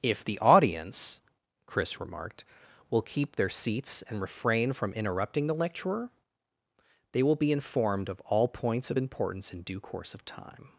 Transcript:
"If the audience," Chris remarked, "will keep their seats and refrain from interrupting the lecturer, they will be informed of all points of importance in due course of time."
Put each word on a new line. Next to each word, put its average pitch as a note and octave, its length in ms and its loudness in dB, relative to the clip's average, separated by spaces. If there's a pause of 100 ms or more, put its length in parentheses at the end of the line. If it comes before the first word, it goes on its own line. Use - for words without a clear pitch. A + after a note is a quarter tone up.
"If A2+ 220 0
the G#2 160 -4
audience," G#2 800 4 (440)
Chris - 340 -4
remarked, E2 460 -10 (440)
"will A2+ 120 2
keep - 340 -4
their F#2+ 140 0
seats - 540 0
and G#2+ 180 -6
refrain A#2 500 0
from G2+ 220 -4
interrupting G#2+ 540 -2
the D#3 80 -2
lecturer, F#3 540 -4 (1000)
they B2+ 120 4
will D3 120 6
be D3+ 160 2
informed G#2+ 560 0
of F#2+ 140 -8
all A2 260 4
points A#2+ 420 -2
of C3 100 2
importance G2 560 -4
in F2+ 100 -10
due F#2+ 180 -6
course - 340 -8
of - 120 -12
time." - 540 -16